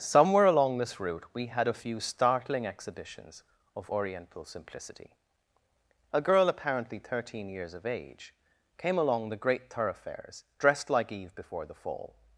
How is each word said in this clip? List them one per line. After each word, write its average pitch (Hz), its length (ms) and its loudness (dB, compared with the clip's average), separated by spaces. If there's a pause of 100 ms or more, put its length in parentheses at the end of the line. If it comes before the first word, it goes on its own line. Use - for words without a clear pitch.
Somewhere 190 420 8
along 139 340 4
this 120 200 -4
route 87 320 -4
we 120 140 -6
had 120 220 0
a 117 80 0
few 113 240 -8
startling 127 640 0
exhibitions - 800 -12 (320)
of 95 140 -10
Oriental 92 560 -6
simplicity. - 680 -16 (1000)
A 147 80 2
girl 190 260 6
apparently 127 520 -2
thirteen 113 500 -6
years 90 240 -8
of 87 120 -14
age 82 480 -8 (440)
came 185 200 -2
along 120 320 2
the 110 60 -4
great 127 340 -2
thoroughfares - 760 -6 (120)
dressed 143 320 4
like 120 220 2
Eve 95 240 -10
before 87 300 -10
the 80 100 -16
fall. - 400 -10 (240)